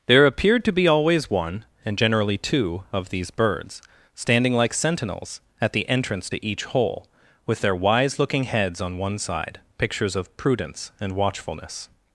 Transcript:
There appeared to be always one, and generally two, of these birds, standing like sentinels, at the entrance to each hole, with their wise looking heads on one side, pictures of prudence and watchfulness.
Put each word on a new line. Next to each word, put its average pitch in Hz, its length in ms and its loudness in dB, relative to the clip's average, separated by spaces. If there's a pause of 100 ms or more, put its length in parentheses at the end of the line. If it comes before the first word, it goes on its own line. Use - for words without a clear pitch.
There 135 180 8
appeared 202 400 2
to 220 60 2
be 180 160 2
always 156 420 2
one, 90 360 -2 (200)
and 107 100 -2
generally 107 420 2
two, 95 540 -2
of 92 180 -4
these 90 200 -4
birds, - 540 -2 (320)
standing 123 380 2
like 120 200 2
sentinels, 117 680 -4 (200)
at 113 120 0
the 107 140 0
entrance 127 440 -2
to - 160 -6
each 104 200 -4
hole, - 440 -2 (380)
with 113 140 -2
their 98 140 2
wise 113 420 2
looking 139 280 0
heads 98 360 -2
on 90 160 -4
one 98 220 -4
side, - 400 -6 (200)
pictures 107 380 -2
of 92 200 -6
prudence 104 640 -2
and 95 160 -4
watchfulness. - 720 -4 (260)